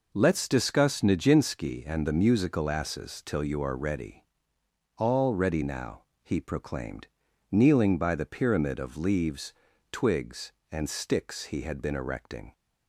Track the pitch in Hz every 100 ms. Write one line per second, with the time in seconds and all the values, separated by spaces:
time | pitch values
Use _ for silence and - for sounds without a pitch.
0 | _ 98 139 185 - 127 - - 143 -
1 | 104 95 131 151 - - 73 62 69 80
2 | 76 78 107 120 90 85 76 76 73 -
3 | - - - 78 73 73 69 65 76 71
4 | 52 - _ _ _ _ _ _ _ _
5 | 113 131 135 98 92 82 71 65 60 -
6 | _ _ _ 90 - 76 - 76 55 50
7 | - _ _ _ _ 98 135 139 101 87
8 | 85 80 76 - 127 98 73 67 64 69
9 | 87 98 82 69 - _ _ _ _ -
10 | 123 80 60 - - _ _ 80 104 -
11 | - 110 - - - 73 73 71 76 71
12 | 65 62 _ 60 53 _ _ _